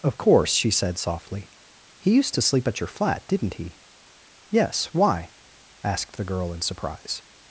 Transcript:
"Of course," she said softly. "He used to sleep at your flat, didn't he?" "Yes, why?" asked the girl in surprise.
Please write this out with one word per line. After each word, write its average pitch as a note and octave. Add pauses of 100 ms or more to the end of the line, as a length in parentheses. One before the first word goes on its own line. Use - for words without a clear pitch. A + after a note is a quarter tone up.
"Of C#3+
course," C#3
she -
said F2+
softly. F2 (480)
"He -
used C4
to -
sleep C3
at A#2
your -
flat, -
didn't D3
he?" E2+ (720)
"Yes, -
why?" D#3 (520)
asked -
the G#2
girl F#2
in E2+
surprise. - (300)